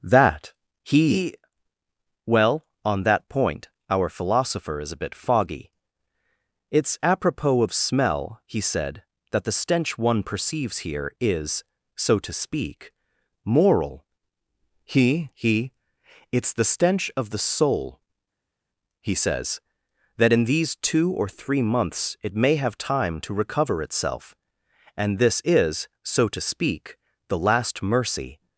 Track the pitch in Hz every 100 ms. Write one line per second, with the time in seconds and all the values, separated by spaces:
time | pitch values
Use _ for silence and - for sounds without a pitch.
0 | 95 127 127 76 - _ _ _ - 143
1 | 160 190 175 - _ _ _ _ _ _
2 | _ _ - 113 110 156 _ _ 107 98
3 | 95 104 _ 139 110 73 - _ _ 95
4 | 87 - 90 117 131 101 - 73 76 78
5 | 78 - - 117 87 73 - _ _ _
6 | _ _ _ _ _ _ _ 147 147 -
7 | 160 185 180 - 147 127 110 - - 127
8 | 123 73 69 113 _ 113 - 90 71 67
9 | _ _ _ 107 110 - - 170 160 -
10 | 117 113 - 101 - 156 123 - 87 73
11 | 71 _ 117 85 76 - _ _ _ -
12 | - 107 - - - 156 82 - - _
13 | _ _ _ _ - 127 196 113 71 67
14 | _ _ _ _ _ _ _ _ _ 139
15 | 123 160 151 _ 117 107 131 _ _ _
16 | _ - _ 123 - - 113 - 175 190
17 | - - 110 - - - 147 95 65 64
18 | _ _ _ _ _ _ _ _ _ _
19 | - 92 98 65 - - _ _ _ _
20 | _ - 117 117 117 156 160 - - 160
21 | 175 - 98 - - 139 110 120 92 -
22 | - - 107 101 131 156 131 - - 139
23 | 95 80 - 104 107 - 151 87 73 -
24 | 71 62 - _ _ _ _ _ _ -
25 | 104 98 120 - 147 165 82 78 - _
26 | - - 113 - - - 165 80 - -
27 | _ _ _ 90 95 117 120 - 95 120
28 | 117 - 64 - _